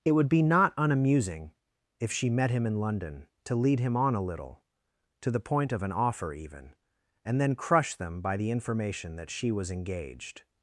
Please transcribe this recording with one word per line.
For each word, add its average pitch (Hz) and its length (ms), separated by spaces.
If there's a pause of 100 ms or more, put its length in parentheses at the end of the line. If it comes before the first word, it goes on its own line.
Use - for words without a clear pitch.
It 156 100
would 151 160
be 165 120
not 170 360
unamusing, 135 760 (460)
if 113 120
she - 180
met 123 220
him 120 140
in 110 140
London, 90 480 (160)
to 127 120
lead 127 240
him 120 160
on 131 200
a 101 60
little, 78 420 (580)
to - 80
the 120 100
point 143 320
of 101 120
an 98 80
offer 95 420
even, 73 420 (480)
and 120 160
then 139 160
crush - 400
them 87 260
by 95 160
the 107 160
information 107 680
that 80 120
she - 220
was 98 200
'engaged.' 87 720 (200)